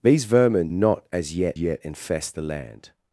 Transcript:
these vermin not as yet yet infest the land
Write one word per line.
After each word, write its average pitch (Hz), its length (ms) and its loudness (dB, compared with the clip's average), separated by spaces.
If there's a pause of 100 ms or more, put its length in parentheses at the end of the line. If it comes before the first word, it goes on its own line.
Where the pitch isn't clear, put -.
these 135 220 4
vermin 110 440 4
not 98 420 0
as 82 240 -6
yet 90 240 -2
yet 82 240 -2
infest 78 520 -8
the 80 60 -8
land 69 500 -10 (200)